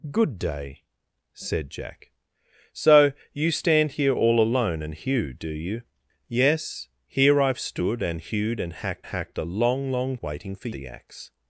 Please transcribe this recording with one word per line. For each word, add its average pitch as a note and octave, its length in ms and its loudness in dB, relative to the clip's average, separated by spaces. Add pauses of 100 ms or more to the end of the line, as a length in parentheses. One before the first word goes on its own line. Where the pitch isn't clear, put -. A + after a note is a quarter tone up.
"Good D3 300 0
day!" D2 420 -6 (500)
said D2+ 380 -6
Jack. - 400 -12 (640)
"So D3 400 8 (200)
you D#3 180 0
stand D#3 400 2
here C#3 240 0
all A#2 260 4
alone A2 400 2
and D#2 140 -4
hew, A2+ 360 -2
do D#2 200 -6
you?" F2 320 -6 (440)
"Yes; C3 600 -2 (180)
here C#3 340 4
I've C3+ 200 0
stood G#2 420 -4
and E2+ 180 -2
hewed G#2+ 400 -4
and E2+ 140 -6
hacked - 340 -8
hacked - 360 -6
a E2+ 140 -4
long, B2 400 0
long B2+ 320 -2
waiting D#2 340 -6
for - 160 -8
the C2+ 160 -10
Axe. - 440 -18 (180)